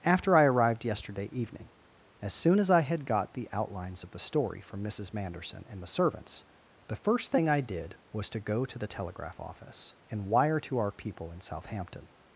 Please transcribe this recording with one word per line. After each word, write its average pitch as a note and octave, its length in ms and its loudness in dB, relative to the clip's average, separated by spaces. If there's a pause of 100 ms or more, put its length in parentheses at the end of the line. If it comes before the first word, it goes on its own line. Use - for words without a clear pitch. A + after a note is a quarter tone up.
After F#3 320 4
I D#3 100 10
arrived A#2 380 6
yesterday G2+ 480 -4
evening, G#2 380 -6 (540)
as G2+ 100 -2
soon F3+ 240 6
as F#3+ 140 4
I E3+ 100 8
had D3 240 -2
got G#2+ 300 0
the A#2+ 160 -6
outlines F#2+ 520 -4
of - 100 -12
the - 80 -10
story A#2 420 -2
from G2+ 200 -10
Missus G#2 320 -6
Manderson F2+ 540 -8
and G2 160 -12
the F2 40 -8
servants, - 580 -2 (420)
the A2 80 -4
first - 380 0
thing E3 160 4
I D3 100 4
did F#2+ 380 -6 (160)
was G#2+ 160 -4
to A2+ 100 -4
go A2 240 0
to B2+ 160 -8
the - 80 -4
telegraph F2 540 -8
office - 540 -12 (160)
and G#2 160 -4
wire C#3 340 4
to - 160 -4
our G#2 140 2
people E2+ 420 -8
in F2 80 -10
Southampton. E2+ 680 -8 (260)